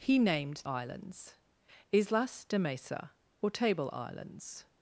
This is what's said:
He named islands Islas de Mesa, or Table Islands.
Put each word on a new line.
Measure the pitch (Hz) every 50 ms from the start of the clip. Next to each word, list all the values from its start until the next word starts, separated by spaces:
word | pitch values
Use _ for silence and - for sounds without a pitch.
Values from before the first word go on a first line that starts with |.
He | - - 269
named | 262 233 196 160 147 143 143 151 - -
islands | 143 135 123 123 123 - - - 185 - - - - - _ _ _ _ _ _ _ - - - _ -
Islas | 208 208 202 220 220 254 254 - - -
de | _ 214
Mesa, | 202 180 147 131 131 - - - - - - _ _ _ _ _ _
or | - 208
Table | 208 - 240 226 190 160 143 127
Islands. | - 127 120 - - - - - - - - - - - - _ _ _